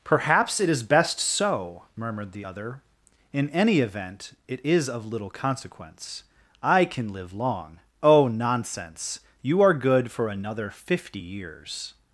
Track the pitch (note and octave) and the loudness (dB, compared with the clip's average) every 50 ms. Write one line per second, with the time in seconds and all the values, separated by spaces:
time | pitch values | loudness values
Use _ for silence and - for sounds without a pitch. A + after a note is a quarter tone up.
0 | _ - D#3 C#3+ - D3+ D#3+ G3 A#3 - - - G3+ E3 D#3+ C3 A2+ G2+ C#3+ D#3 | _ 2 2 2 4 4 4 4 2 0 0 0 2 2 2 0 2 4 4 4
1 | - - - - - - - - G3 G#3 E3+ G#2+ F#2 F2 F2 F2 - _ _ A2 | 4 4 -2 -4 -2 -2 0 0 0 0 0 -2 -4 -8 -12 -16 -20 _ _ -8
2 | A2+ A#2 G#2+ G#2 G#2 F#2+ F#2 G#2 G2+ F#2+ F2+ G2+ G#2 A#2 B2+ C#3 _ _ _ _ | -8 -6 -6 -6 -8 -10 -10 -12 -12 -10 -12 -10 -10 -10 -12 -12 _ _ _ _
3 | _ _ _ _ _ _ - C#3 C#3 D3 - F#3+ G#3 A#3 G#3 D3+ B2 G#2+ G2 G#2+ | _ _ _ _ _ _ -2 -2 -2 0 2 2 2 4 4 4 2 0 -4 -8
4 | F#2 F#2 G2 - - - - _ _ - C3 B2+ - C#3+ E3+ F3 C#3+ C3 A#2+ A#2+ | -10 -10 -12 -14 -16 -18 -18 _ _ -10 -10 -6 0 2 2 2 2 0 -6 -8
5 | G#2+ A2 A#2 A2+ G#2 F#2+ - - - C3+ C3 - - - - - F2 D#2+ F2 - | -8 -6 -6 -6 -6 -8 -8 -4 -2 -2 -2 -2 -8 -18 -18 -18 -18 -20 -18 -18
6 | - - - - _ _ _ _ _ _ _ _ - D3 F3 F#3 F3+ F3+ - C3 | -16 -16 -16 -16 _ _ _ _ _ _ _ _ 0 4 4 4 4 2 0 -6
7 | A#2 G#2 G2 F#2+ F#2 F2 F#2 G2+ B2 B2+ A2+ F2+ D#2+ D#2 E2 F2 _ _ _ _ | -6 -6 -6 -10 -10 -10 -8 -4 -4 -4 -4 -4 -8 -12 -18 -20 _ _ _ _
8 | - D3+ D3+ D3+ C#3+ B2 A2+ A2 A#2+ A#2+ B2 A#2+ A2 - - - F2 D#2+ D#2 - | 6 8 8 8 8 4 2 0 0 0 0 0 -2 -6 -10 -10 -12 -12 -14 -12
9 | - - - - _ _ _ _ - B2+ D#3+ G3 G3+ G3 F3 C#3 B2 C3+ C3 B2+ | -10 -10 -10 -12 _ _ _ _ -2 0 4 6 6 6 6 4 4 4 4 4
10 | A#2+ A#2 - - A#2 G#2+ G2+ G2 G2 G#2+ G#2+ A2 A2 G2 - - - - F3+ E3+ | 2 0 -4 -2 -2 -2 -2 -6 -6 -6 -6 -6 -8 -8 -10 -14 -2 -2 -2 -2
11 | - - - G2 F2 F2 G2 G2+ F#2 E2 D2+ C#2+ D2+ - - - - - - _ | -2 -10 -12 -12 -10 -10 -10 -10 -10 -12 -14 -16 -16 -14 -12 -12 -12 -14 -16 _
12 | _ _ | _ _